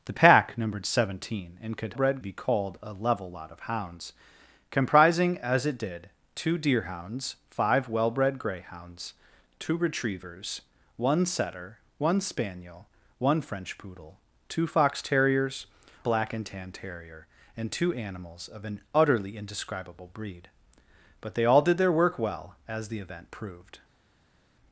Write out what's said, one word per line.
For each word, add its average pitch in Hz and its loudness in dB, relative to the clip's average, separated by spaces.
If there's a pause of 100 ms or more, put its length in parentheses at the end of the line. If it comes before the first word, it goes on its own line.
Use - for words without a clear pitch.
The - -8
pack 147 8
numbered 107 -4
seventeen, 95 -2
and 110 -6
could 104 -6
bred 135 0
be 98 -8
called 101 -2
a 107 -12
level 101 -2
lot 80 -12
of 85 -18
hounds, 90 -8 (580)
comprising, 160 6
as 123 0
it 135 0
did, 87 -8 (260)
two 165 0
deerhounds, 113 0 (140)
five 120 2
well 113 2
bred 135 2
greyhounds, 87 -8 (440)
two 165 -2
retrievers, 95 -4 (360)
one 147 2
setter, 92 -4 (180)
one 175 2
spaniel, 90 -6 (320)
one 147 2
French - -10
poodle, 87 -16 (320)
two 165 0
fox 147 2
terriers, 135 2 (380)
black 110 0
and 110 -4
tan 92 -10
terrier, 85 -14 (300)
and 113 -4
two 175 0
animals 90 -10
of 104 -12
an 104 -6 (120)
utterly 120 4
indescribable 92 -10
breed; 95 -12 (720)
but 107 -8
they 117 2
all 131 8
did 170 2
their 185 4
work 170 2
well, 92 -4 (120)
as 110 -8
the 110 -6
event 87 -12
proved. 90 -14 (920)